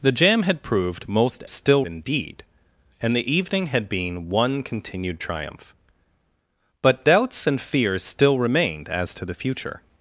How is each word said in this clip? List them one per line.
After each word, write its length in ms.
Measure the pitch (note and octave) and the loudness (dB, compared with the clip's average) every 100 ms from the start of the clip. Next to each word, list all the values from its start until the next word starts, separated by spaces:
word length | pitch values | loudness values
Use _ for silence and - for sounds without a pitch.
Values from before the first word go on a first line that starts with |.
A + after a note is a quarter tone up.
The 100 | C#3 | 2
jam 320 | B2 F3 A3+ | 4 4 4
had 200 | F#3 E3+ | 2 -2
proved 440 | - G#2+ F2+ F2 - | 0 0 0 -4 -2
most 360 | G#2 B2 - - | 0 2 -2 -8
still 360 | - - C#3 | -2 4 4
indeed, 580 | B2+ E2 G2+ D3 - - - _ _ _ _ _ | 2 -6 -6 -6 -6 -14 -20 _ _ _ _ _
and 140 | A#2 | 0
the 160 | A#2+ - | 0 0
evening 360 | D#3+ F3+ G3 F3 | -2 0 -4 0
had 220 | B2 G#2 | -2 -2
been 400 | F#2+ F2+ F2 E2+ | -4 -4 -6 -2
one 340 | G2+ B2 C#3 | 2 2 0
continued 580 | - A2+ - F#2 F2+ E2 | -4 -8 -8 -6 -6 -6
triumph. 560 | - E2 D2 - - _ _ _ _ _ _ _ _ _ _ _ | -6 -6 -8 -12 -20 _ _ _ _ _ _ _ _ _ _ _
But 220 | C3 B2+ | 2 4
doubts 440 | D3+ F3+ B3+ - D#3 | 4 4 4 -2 0
and 140 | C3+ | -2
fears 420 | - D3 G#2+ F#2+ | 0 0 2 0
still 360 | - - C#3 C3 | -4 2 4 4
remained 500 | A#2+ C#3+ C3+ D#2 D2 | 2 2 0 -4 -6
as 240 | E2+ F2+ | -4 -4
to 100 | - | -4
the 100 | F2+ | -8
future. 460 | - B2+ C3 - - _ _ | -6 -6 -6 -8 -12 _ _